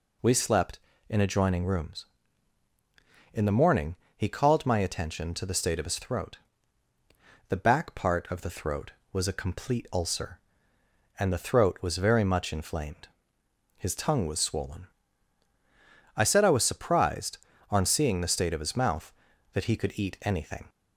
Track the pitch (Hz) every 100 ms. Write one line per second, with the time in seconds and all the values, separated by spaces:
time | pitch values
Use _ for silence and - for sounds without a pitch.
0 | _ _ 113 127 - 104 85 - _ _
1 | _ 107 98 101 95 90 90 92 80 -
2 | - _ _ _ _ _ _ _ _ _
3 | _ - _ - 104 104 170 120 73 90
4 | _ _ 107 - 143 156 131 110 92 -
5 | 80 - 80 85 95 90 90 82 78 -
6 | - 117 - - _ _ _ _ _ _
7 | _ _ - - _ 92 113 139 - -
8 | 95 87 - 87 90 - 78 73 - -
9 | _ 95 92 - 92 - - 120 - 92
10 | 85 - 107 - _ _ _ _ _ _
11 | _ - 98 87 - 127 98 - 90 85
12 | 101 117 98 90 - 78 - 85 76 -
13 | - _ _ _ _ _ _ _ 95 -
14 | - 147 80 80 - 78 69 80 92 _
15 | _ _ _ _ _ _ _ _ _ -
16 | _ - - 202 208 131 - - - 170
17 | 82 - - - _ _ _ 101 90 -
18 | 147 90 87 - 87 80 76 - 123 78
19 | - _ _ _ _ 101 - 110 95 -
20 | 98 - 104 90 - - - _ _